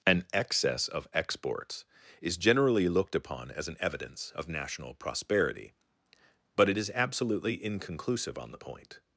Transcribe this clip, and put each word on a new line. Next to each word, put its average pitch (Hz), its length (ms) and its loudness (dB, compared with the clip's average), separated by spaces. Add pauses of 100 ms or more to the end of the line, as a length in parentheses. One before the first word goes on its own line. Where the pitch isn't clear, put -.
An 90 260 6
excess 69 540 0
of 73 260 -6
exports - 720 -4 (360)
is 87 160 -4
generally 113 520 4
looked 87 240 2
upon 65 380 -4
as 76 160 -6
an 85 120 -10
evidence - 540 -6
of 80 140 -8
national 71 460 -8
prosperity; 69 800 0 (800)
but 101 140 8
it 98 80 2
is 107 160 -2
absolutely 117 680 0
inconclusive 104 760 -4
on 58 140 -10
the - 60 -14
point. - 440 -16 (160)